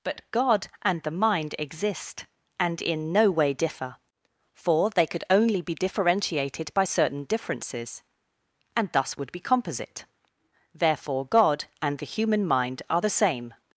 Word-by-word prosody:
But - - -5
God 230 -4 +2
and 180 -6 0
the 155 +2 -4
mind 190 -8 +1
exist, 165 +7 -5 0.3
and 170 -2 0
in 155 -1 -2
no 210 +3 +6
way 155 -6 +2
differ, 135 -4 -4 0.6
for 170 +4 +2
they 180 -6 +3
could 170 +1 -6
only 200 0 +4
be 170 -1 -5
differentiated 175 -6 0
by 195 -1 +3
certain 145 -6 0
differences, 120 - -5 0.7
and 220 -6 0
thus 135 - 0
would 140 - -7
be 175 - -8
composite. 250 +5 -2 0.7
Therefore 145 -5 0
God 150 - +4
and 145 -2 -1
the - - -9
human 215 -2 +1
mind 130 -4 0
are 170 +1 +2
the 210 +1 0
same. 125 - +1
170 Hz, 150 wpm, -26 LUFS, 145-205 Hz, 0.7 s, no